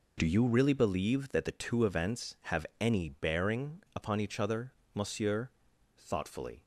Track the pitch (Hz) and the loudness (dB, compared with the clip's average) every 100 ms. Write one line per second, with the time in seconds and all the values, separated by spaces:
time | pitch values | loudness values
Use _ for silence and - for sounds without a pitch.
0 | _ - 82 98 123 117 143 139 113 92 | _ 0 2 4 4 4 4 4 2 2
1 | 101 135 139 80 82 - - 120 110 82 | 0 0 0 -2 -2 -6 -2 2 2 2
2 | 87 120 - - - 82 78 _ 113 107 | -2 -2 -8 -12 -4 -4 -4 _ 2 2
3 | 80 69 80 82 98 117 143 165 _ - | 0 -2 0 2 0 -2 -6 -10 _ -10
4 | - 104 104 - 104 113 127 _ _ 104 | -2 -2 -2 -2 -2 -2 -6 _ _ -4
5 | 101 - 104 107 123 _ _ _ _ _ | -4 0 0 0 -4 _ _ _ _ _
6 | - 85 - - 62 57 | -4 -4 -4 -8 -10 -10